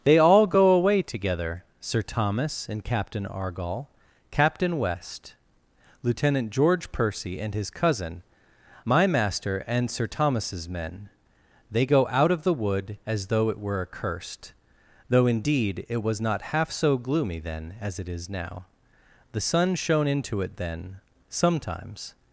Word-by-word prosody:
"They 150 +3 +8
all 190 +7 +9
go 190 0 +7
away 190 +2 +5
together, 90 - -4 0.2
Sir 115 - -1
Thomas 110 +7 -2
and 105 -1 -6
Captain 115 -3 -3
Argall, 95 +4 -6 0.4
Captain 155 +3 +2
West, 90 -4 -5 0.7
Lieutenant 120 +1 +1
George 165 - +2
Percy 105 -5 -3
and 110 0 -5
his 105 -2 -3
cousin, 90 - -1 0.6
my 190 +5 +5
master, 100 - 0
and 120 0 0
Sir 115 -1 -2
Thomas's 110 - -1
men; 90 +3 -8 0.6
they 115 +4 +2
go 135 -2 +5
out 145 +7 +4
of 170 -4 0
the 180 - +4
wood 100 - -3
as 105 -3 -3
though 110 +1 +2
it 105 - -3
were 100 -2 -3
accursed, 90 - -7 0.6
though 125 0 +5
indeed 115 - 0
it 120 -1 -2
was 110 0 -2
not 110 +1 -3
half 160 +1 +1
so 145 -4 +2
gloomy 125 - -2
then 80 +2 -9
as 100 -1 -6
it 90 -2 -8
is 85 +2 -8
now. 90 -1 -8 0.7
The 110 - -3
sun 175 - +2
shone 155 -3 +2
into 135 -8 -1
it 90 - -8
then, 90 +3 -8 0.3
sometimes 150 - -2
110 Hz, 150 wpm, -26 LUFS, 95-145 Hz, 0.7 s, all